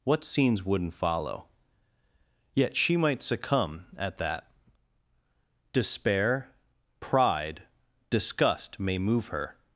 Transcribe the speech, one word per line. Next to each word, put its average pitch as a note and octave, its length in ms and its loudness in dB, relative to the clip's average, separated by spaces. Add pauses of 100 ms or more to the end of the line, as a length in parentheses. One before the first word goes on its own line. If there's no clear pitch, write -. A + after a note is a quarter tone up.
What D3+ 220 2
scenes A#2+ 380 2
wouldn't F2+ 300 0
follow! D#2+ 540 -2 (1080)
Yet C3 200 2
she - 220 2
might D3+ 260 0
succumb, F#2 640 -2 (120)
at F#2+ 200 -6
that. D#2+ 340 -4 (1200)
Despair, A2+ 760 0 (500)
pride, D#2+ 640 0 (460)
disgust - 680 0
may F#2+ 180 -2
move G#2 300 0
her. D2 300 -8 (180)